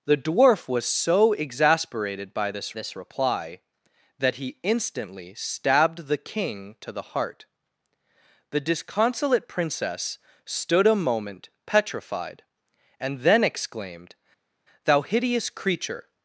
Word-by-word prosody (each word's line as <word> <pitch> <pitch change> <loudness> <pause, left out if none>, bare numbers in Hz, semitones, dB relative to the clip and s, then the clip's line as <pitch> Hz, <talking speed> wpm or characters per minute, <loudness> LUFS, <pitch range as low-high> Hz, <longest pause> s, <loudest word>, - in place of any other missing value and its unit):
The 150 0 +4
dwarf 185 - +5
was 125 -2 -1
so 210 +6 +4
exasperated 125 - 0
by 105 -1 -2
this 100 0 -7
this - - -8
reply, - - -3 0.6
that 130 -1 +2
he 130 0 -8
instantly 95 - -3
stabbed 160 +6 +1
the 150 - +2
king 105 - -6
to - - -10
the - - -10
heart. - - -4 1.1
The 150 - 0
disconsolate 225 - 0
princess 165 -6 -4 0.3
stood 185 +5 +2
a 220 0 +6
moment 110 - -3 0.2
petrified, 210 0 -1 0.6
and 135 -1 -5
then 215 - +6
exclaimed, 90 - -5 0.7
"Thou 145 -1 +5
hideous 235 - 0
creature! 185 -4 -4
150 Hz, 115 wpm, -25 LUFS, -, 1.1 s, a